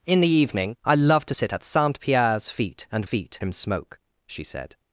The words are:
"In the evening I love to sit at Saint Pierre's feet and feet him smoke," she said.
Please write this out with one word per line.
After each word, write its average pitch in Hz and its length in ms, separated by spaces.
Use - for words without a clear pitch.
"In 180 160
the 170 60
evening 123 560
I 147 120
love 147 320
to - 80
sit - 180
at 95 120
Saint 147 360
Pierre's 120 500
feet - 420
and 107 160
feet - 380
him 95 100
smoke," - 480
she - 160
said. - 320